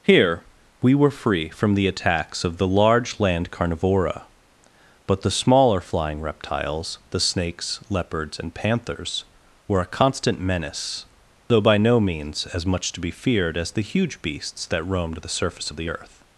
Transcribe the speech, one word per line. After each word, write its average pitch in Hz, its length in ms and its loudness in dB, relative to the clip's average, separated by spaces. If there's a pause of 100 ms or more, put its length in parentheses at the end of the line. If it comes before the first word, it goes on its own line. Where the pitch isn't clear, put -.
Here 107 420 4 (360)
we 127 140 6
were 143 160 4
free 87 380 0
from 104 260 2
the 98 120 2
attacks 85 560 -2
of 87 140 -4
the 95 100 0
large 110 520 2
land 87 320 0
carnivora; 87 760 0 (800)
but 98 160 0
the 104 80 0
smaller 127 500 4
flying 78 420 -4
reptiles, 73 760 -6 (140)
the 92 80 -4
snakes, - 680 -4
leopards, 82 520 -4
and - 160 -10
panthers - 680 -4 (420)
were 95 140 2
a 87 120 -6
constant - 460 0
menace, 87 680 -4 (440)
though 113 120 6
by 107 160 6
no 117 220 4
means 78 480 -4
as 85 180 -6
much 92 280 -2
to - 80 -10
be 85 100 -4
feared 90 460 0
as 85 160 -4
the 117 80 -2
huge 185 420 -2
beasts - 440 -8
that 82 180 -2
roamed 87 320 -2
the - 180 -10
surface - 380 -6
of 73 80 -12
the 82 120 -6
earth. - 360 -12 (140)